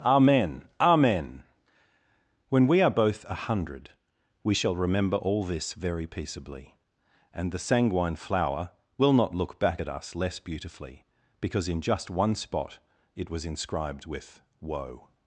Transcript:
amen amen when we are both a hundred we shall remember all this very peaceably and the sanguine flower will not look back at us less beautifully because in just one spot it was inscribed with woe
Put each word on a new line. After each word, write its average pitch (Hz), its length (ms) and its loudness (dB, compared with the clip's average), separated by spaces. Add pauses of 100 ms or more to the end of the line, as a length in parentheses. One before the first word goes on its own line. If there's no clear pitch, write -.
amen 127 640 4 (120)
amen 107 640 2 (1040)
when 131 160 6
we 165 160 4
are 170 80 6
both 107 400 2
a 92 60 -4
hundred 76 560 -4 (520)
we 104 120 2
shall 95 200 0
remember 92 440 2
all 101 260 0
this 87 300 -6
very 85 320 -4
peaceably 71 720 -12 (560)
and 87 180 -4
the 90 60 -6
sanguine 90 580 2
flower 82 560 -2 (240)
will 139 160 4
not 117 240 2
look 87 240 -4
back 85 220 0
at 76 80 -6
us 71 260 -10
less 87 240 -4
beautifully 76 680 -12 (360)
because 90 280 -2
in 82 140 -2
just 107 300 -2
one 101 240 0
spot - 420 -6 (380)
it 87 160 -8
was 80 120 -6
inscribed 78 600 -6
with - 360 -12 (200)
woe 69 460 -10 (180)